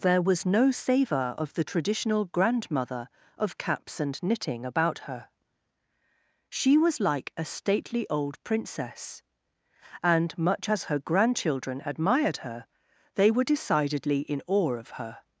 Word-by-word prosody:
There 180 Hz, 0 st, +4 dB
was 185 Hz, 0 st, +1 dB
no 230 Hz, +8 st, +5 dB
savour 250 Hz, -, +1 dB
of 155 Hz, -2 st, -5 dB
the 165 Hz, -, 0 dB
traditional 210 Hz, +5 st, 0 dB
grandmother 170 Hz, -, -1 dB, 0.3 s
of 210 Hz, -4 st, -3 dB
caps -, -, -4 dB
and 140 Hz, -2 st, -3 dB
knitting 175 Hz, -, -2 dB
about 160 Hz, +6 st, 0 dB
her. -, -, -10 dB, 1.2 s
She 270 Hz, +1 st, +4 dB
was 320 Hz, 0 st, +4 dB
like 150 Hz, -, 0 dB
a 165 Hz, -, -3 dB
stately 210 Hz, +7 st, -2 dB
old 145 Hz, -1 st, -3 dB
princess 155 Hz, -, -5 dB, 0.8 s
and, 170 Hz, -1 st, +3 dB
much 180 Hz, +6 st, +1 dB
as 215 Hz, -3 st, 0 dB
her 145 Hz, -, 0 dB
grandchildren 150 Hz, -, 0 dB
admired 190 Hz, -, +1 dB
her, 115 Hz, -2 st, -10 dB, 0.5 s
they 200 Hz, +2 st, +6 dB
were 245 Hz, +3 st, +3 dB
decidedly 150 Hz, -, +1 dB
in 145 Hz, -1 st, -4 dB
awe 190 Hz, -8 st, +2 dB
of 120 Hz, +3 st, -9 dB
her. 115 Hz, -1 st, -9 dB
170 Hz, 135 wpm, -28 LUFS, 145-215 Hz, 1.2 s, they